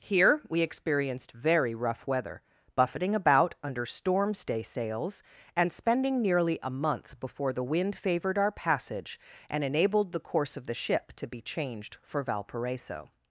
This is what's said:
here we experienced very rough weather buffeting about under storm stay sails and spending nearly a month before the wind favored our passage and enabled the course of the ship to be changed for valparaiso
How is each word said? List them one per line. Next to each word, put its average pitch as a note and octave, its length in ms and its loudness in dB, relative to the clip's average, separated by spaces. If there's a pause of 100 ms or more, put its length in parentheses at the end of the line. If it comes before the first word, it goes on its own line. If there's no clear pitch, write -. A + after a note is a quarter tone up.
here G#3+ 460 4
we E3 120 2
experienced C#3+ 680 -2
very C3 440 2
rough A#2 320 -2
weather A#2+ 340 -2 (320)
buffeting D#3+ 400 2
about E3 480 6
under B2 240 -4
storm G3 480 0
stay A2+ 300 -4
sails A#2 580 -4 (340)
and F3 160 2
spending C4 520 0
nearly F3 400 2
a B2+ 80 -4
month C3+ 480 -4
before C3 340 -4
the B2+ 160 -4
wind F#3 260 0
favored F#3 440 0
our G3+ 120 2
passage B2 680 -2 (280)
and D3 160 -2
enabled F#3 480 2
the E3+ 140 -6
course - 320 0
of B2+ 80 -12
the A#2+ 80 -4
ship - 440 -2
to C3 100 -6
be A#2 120 -10
changed A#2+ 600 -8
for C#3+ 220 -4
valparaiso A#2 880 -6 (200)